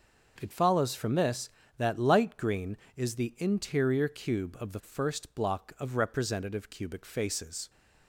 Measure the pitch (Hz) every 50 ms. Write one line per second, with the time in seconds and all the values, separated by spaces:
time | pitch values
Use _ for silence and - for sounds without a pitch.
0 | _ _ _ _ _ _ _ - - 104 - - 170 180 185 170 139 123 - -
1 | - 107 127 175 175 123 120 - - - - _ - _ _ - 120 113 107 117
2 | 117 131 165 208 233 - - - - 110 104 95 90 92 104 - - - _ -
3 | 127 117 113 123 120 117 - - 170 190 202 196 - - - 143 131 131 131 135
4 | 147 143 - - - - 120 101 95 87 87 - 120 101 95 104 - - - -
5 | 139 151 147 - - - _ 127 113 98 95 95 - - - - 139 127 123 123
6 | 113 - - 139 123 107 113 95 92 101 104 104 - - - - 101 87 90 90
7 | - - - 120 107 101 - - - 80 82 - - - _ _ _ _ _ _
8 | _